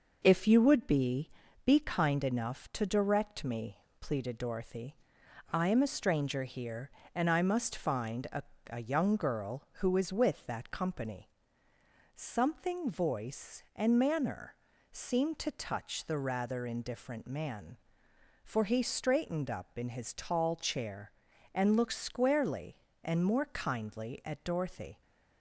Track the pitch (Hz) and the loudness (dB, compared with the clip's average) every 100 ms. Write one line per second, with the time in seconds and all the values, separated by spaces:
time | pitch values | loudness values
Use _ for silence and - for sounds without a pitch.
0 | _ _ 185 185 214 226 240 285 - 143 | _ _ 6 6 8 8 10 6 4 2
1 | 123 127 156 - - - - 294 - - | 2 -2 -4 -14 -20 -4 4 4 4 2
2 | 151 143 135 123 113 139 - - 196 208 | 2 2 2 0 -2 -6 -12 -4 0 2
3 | 202 208 214 - 131 113 101 - _ _ | 4 2 0 -6 -4 -4 -6 -12 _ _
4 | - 143 123 117 120 113 117 117 123 - | -4 -2 -2 -6 -4 -6 -8 -12 -12 -14
5 | _ _ - - - 165 170 233 277 - | _ _ -20 -20 -6 -2 2 4 2 0
6 | 202 156 143 139 131 - 117 113 135 - | 0 0 0 -4 -6 -6 -6 -8 -10 -18
7 | - 170 170 165 185 226 - - - 135 | -10 -2 2 4 4 2 -2 -4 -2 0
8 | 113 117 127 143 - - - 120 113 143 | -2 -4 -6 -8 -8 -20 -12 -10 -2 0
9 | 190 214 147 113 101 131 _ - 185 185 | 2 2 0 -2 -6 -8 _ -2 0 2
10 | 185 190 240 - - 113 - - 185 - | 0 2 2 2 -8 -10 -8 -4 -4 -4
11 | 110 92 - _ _ _ _ _ _ _ | -8 -8 -16 _ _ _ _ _ _ _
12 | _ - - - 269 320 359 359 302 170 | _ -16 -6 0 0 0 -6 -2 -4 0
13 | 170 110 117 - - - - - 220 240 | 0 0 -4 -10 -16 -20 -20 -2 2 4
14 | 269 320 247 - - - _ _ _ - | 4 2 -2 -4 -12 -18 _ _ _ -16
15 | - 247 294 320 311 - - 95 - - | -2 0 0 -2 -6 -8 -6 -6 -6 -12
16 | - 151 135 123 120 127 120 117 120 120 | -4 -4 -2 -2 -4 -4 -4 -4 -6 -10
17 | - 113 - 139 151 107 - 139 _ _ | -10 -12 -8 -6 -6 -8 -12 -18 _ _
18 | _ _ - _ - 220 196 247 233 - | _ _ -20 _ -4 -2 0 0 0 -2
19 | 254 277 - 160 139 104 - - 123 120 | 2 2 0 -4 -4 -6 -8 -6 -6 -6
20 | 113 - - 170 165 165 - 143 110 98 | -10 -12 -4 0 0 -2 -4 -4 -6 -8
21 | 104 _ _ _ - 180 196 214 233 - | -14 _ _ _ -8 2 4 4 2 -4
22 | - - 254 294 233 110 82 - _ _ | -8 0 2 4 2 -2 -8 -16 _ _
23 | - 165 180 240 285 - - 123 107 - | -2 2 2 2 -2 -4 -2 -2 -4 -6
24 | 110 - - 151 - 175 180 - 80 - | -8 -8 -8 -8 -2 -2 -2 -6 -14 -14
25 | _ _ _ _ | _ _ _ _